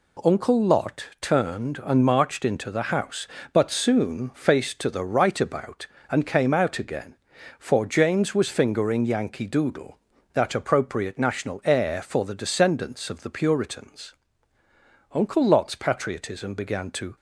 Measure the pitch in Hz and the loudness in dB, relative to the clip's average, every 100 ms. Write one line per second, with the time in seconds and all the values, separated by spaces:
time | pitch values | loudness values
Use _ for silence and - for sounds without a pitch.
0 | _ - 165 196 - 247 208 135 - - | _ 0 2 4 4 2 4 2 2 -10
1 | - _ - 147 92 92 127 147 - 131 | -18 _ 0 2 2 -4 -6 -6 2 4
2 | 127 127 147 - 123 98 - 104 117 156 | 6 4 2 0 -2 -2 -6 -6 -2 -4
3 | - - - - - 165 - - - 254 | -4 -12 -14 -16 0 2 2 0 4 4
4 | 104 82 127 - - 139 - - 120 95 | 2 -2 -8 0 4 4 0 -4 -4 -4
5 | 92 117 190 - 85 78 - - - _ | 0 2 2 2 -4 -4 -12 -16 -18 _
6 | _ 139 147 156 131 156 180 - - 76 | _ -2 2 2 2 2 0 -4 -8 -10
7 | - _ _ - - - - 120 107 - | -12 _ _ -20 -20 -20 0 0 2 2
8 | 156 185 202 202 190 - 123 107 107 117 | 4 4 2 0 0 2 0 2 0 0
9 | 117 110 104 - 104 139 143 - - _ | 0 -2 -4 -8 -4 -2 -2 -6 -16 _
10 | _ _ _ - 117 - - 147 135 117 | _ _ _ -2 -2 -2 0 0 0 -4
11 | 95 - 131 - 104 90 - 139 87 87 | -6 -2 -4 -4 -10 -4 0 2 0 -4
12 | - 127 98 98 107 - 180 147 - 123 | -4 -4 -4 -6 -6 2 2 2 -4 -10
13 | - - - - 156 151 104 - - - | -12 -10 -12 -4 0 0 -2 -10 -16 -20
14 | - _ _ _ _ _ _ _ _ _ | -20 _ _ _ _ _ _ _ _ _
15 | _ - 214 320 247 135 - - - 127 | _ -4 0 2 6 6 4 -4 -4 -2
16 | - 82 - 92 98 101 101 101 92 - | -4 -8 -10 -10 -8 -6 -6 -6 -6 -8
17 | 92 - | -10 -10